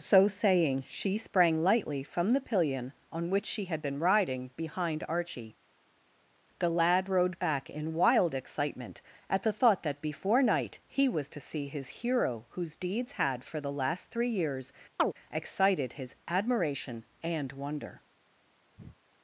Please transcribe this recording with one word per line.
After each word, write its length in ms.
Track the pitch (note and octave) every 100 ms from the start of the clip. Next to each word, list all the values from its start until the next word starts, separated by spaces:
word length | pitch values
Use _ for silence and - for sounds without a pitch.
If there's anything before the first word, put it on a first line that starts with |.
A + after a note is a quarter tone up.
So 260 | - G3 G3
saying, 580 | - G#3 F#3 D#3 C3 -
she 320 | - - G#3
sprang 420 | - F#3+ E3+ D#3+
lightly 400 | E3+ A3+ - C#3+
from 300 | C3+ - F#3
the 100 | C4
pillion 520 | C4 A3+ D#3 C3 B2 - _
on 180 | E3 E3+
which 160 | G3
she 200 | - -
had 180 | F3+ D#3+
been 160 | D3 C#3+
riding 500 | E3+ G#3+ D#3+ B2+ B2+
behind 480 | - D#3+ - E3+ D3+ -
Archie. 500 | E3+ - - A2 - _ _ _ _ _ _ _ _ _ _
The 140 | F3
lad 360 | E3+ E3+ F3+ F#3
rode 300 | F#3 F3+ F3
back 320 | E3+ C#3+ -
in 240 | D3+ D#3
wild 400 | D#3+ G3 B3+ F3
excitement 680 | C3+ - - D3 - A2+ F2 - - _
at 140 | F#3+
the 100 | A3
thought 300 | G3+ B3 F#3+
that 180 | D#3 C#3+
before 400 | D3+ C#3+ F#3+ A#3+
night 380 | B3+ D#3 A#2 - _
he 200 | - C#4
was 220 | F3 C#3+
to 100 | D3
see 280 | - D#3 C#3+
his 340 | C#3+ C3+ -
hero 460 | A#3+ B3+ D3+ A#2 -
whose 260 | - E3+
deeds 360 | - F3+ G#3+ B3
had, 320 | - D3+ B2+
for 180 | - D#3
the 100 | C#3
last 380 | C#3+ C3 F3 -
three 220 | A#3 A#3+
years, 420 | A3 D#3 C3 B2+ - - - A#3 - -
excited 600 | - - - G3 F3 B2+
his 240 | - C3 - -
admiration 760 | F3+ A3 A#3+ D#3 C#3 - A#2 - _
and 300 | E3 E3 C3+
wonder. 500 | C3+ C#3 D3 G#2+ - _ _ _ _ _ _ _ - - - _ _